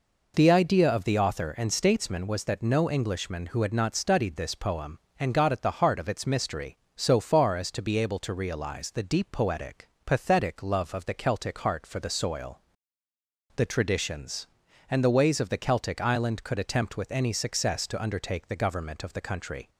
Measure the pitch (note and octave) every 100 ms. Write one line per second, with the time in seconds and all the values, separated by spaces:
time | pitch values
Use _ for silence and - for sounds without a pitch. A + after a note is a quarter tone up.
0 | _ _ _ - D#3 F3 F3+ F#3+ D#3 A2+
1 | G#2 G#2 G2 - D#2+ - A2+ - F#3 A3
2 | - F2+ F#2+ G#2+ - G2+ A2+ C#3 E3+ C#3+
3 | A2 F2+ - F2 F2 A#2 G#2+ A2+ A2+ -
4 | - F#3+ G#2 D#2 E2 - G#2 E2 D2+ D#2+
5 | _ _ C3+ B2 D3+ B2+ G#2 - E3+ F2+
6 | E2+ G2 - C3 - D#2 C#2 _ _ -
7 | - A#2+ - D#3+ B2 F2+ F2+ - G#2 G#2+
8 | A2 F#2+ - F#2 F#2+ D#2 D2 C2+ E2 -
9 | F#2+ E3+ G3 - G#2 E2 C2+ - - _
10 | - C3 - F#3 F2+ - G2 G2 F2+ F#2+
11 | - - - G#2+ G#2 - A2 E2+ - G2+
12 | - - F#2 D2+ B1+ - _ _ _ _
13 | _ _ _ _ _ - A#2+ - G#2 F#2
14 | - D2+ C2 - - _ _ _ _ C3+
15 | B2+ B2 D3+ D3 G#2 G#2 - B2 - -
16 | A#2 A#2+ A#2 A2 - G2 F#2+ B2+ A2 -
17 | F#2+ C3 B2+ G#2+ B2 - A2+ E2 - -
18 | A2 G2 - F2 _ G2 G2+ F2 D#2 D2+
19 | F2+ - - F2+ - C#2+ -